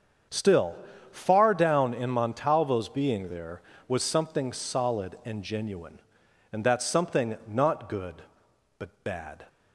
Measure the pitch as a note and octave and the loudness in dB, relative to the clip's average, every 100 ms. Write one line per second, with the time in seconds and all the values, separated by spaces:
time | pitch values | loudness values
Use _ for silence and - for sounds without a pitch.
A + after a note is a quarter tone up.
0 | _ _ _ - G3+ D#3+ F2 - - - | _ _ _ 2 4 4 2 -8 -18 -20
1 | - - - F#3+ A3 F3+ E3 D3 C3 A#2+ | -20 -6 4 6 6 6 4 4 2 -2
2 | B2+ B2 A#2 - C#3+ D#3 D3 A#2+ G2+ C#3 | -2 0 0 -2 0 2 4 0 0 -2
3 | C#3+ G#2+ F#2 F2 E2 F2 - - - B2+ | 0 -2 -4 -10 -10 -12 -16 -20 -2 -2
4 | - D#3+ D#3+ D#3 C3 A2+ - C3+ B2 A2+ | 0 -2 0 -4 -4 -8 -6 -2 0 -2
5 | F#2 - A2+ G#2+ F#2 G#2+ A2 F#2 D#2+ D#2+ | -6 -10 -10 -8 -6 -6 -6 -8 -12 -18
6 | _ _ _ _ _ A2 A2+ A#2+ - E3 | _ _ _ _ _ 0 2 2 2 0
7 | F3 D#3 A#2 A2+ A2 A2 D3+ D#3 A2 G#2 | 2 0 0 -4 -4 2 2 0 -6 -8
8 | F2+ E2 - _ _ _ _ _ F#2+ _ | -8 -12 -20 _ _ _ _ _ -16 _
9 | A2 F2 D#2 D#2+ - _ _ | -8 -8 -10 -16 -20 _ _